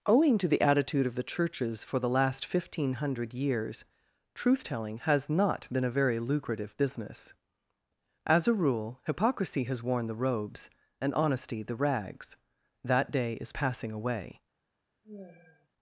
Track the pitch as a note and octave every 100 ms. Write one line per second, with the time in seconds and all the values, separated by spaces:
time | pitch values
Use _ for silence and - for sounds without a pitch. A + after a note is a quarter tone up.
0 | - A#3+ D#4+ A3 D#3+ D3 C#3+ C#3+ C#3 C#3
1 | B2+ B2 - - E3+ - A#2 A2 - C3
2 | A#2+ C3 C3+ B2+ - F3+ - - C#3 A#2+
3 | C#3+ B2 A#2 A#2+ C#3 A#2+ A2 - - _
4 | _ _ _ - B3 C4 - B2 A2 A2
5 | - C#3+ - D#3 G3 - - B2+ B2+ B2+
6 | C3+ A#2 A#2 D3 - A2 G#2+ - C#3 -
7 | G#2+ - - - _ _ _ _ _ _
8 | _ _ - E3 D#3+ A3 D#3 A#2 A2 B2+
9 | - C#3+ A3 - F#3 - A#2+ B2 A#2 B2
10 | A2+ A2 C3 A#2 G#2 - - _ _ _
11 | C#3 - D#3 C3 - A2 G#2+ A#2 C#3+ B2
12 | F#2+ F2 - - _ _ _ _ B2 B2+
13 | C#3 C3+ A#2 A2+ - - C3+ B2 A2+ G#2+
14 | A#2 A2+ C#2+ - _ _ _ _ _ _
15 | G#3+ G#3 F3+ E3 E3 D#3+ _ _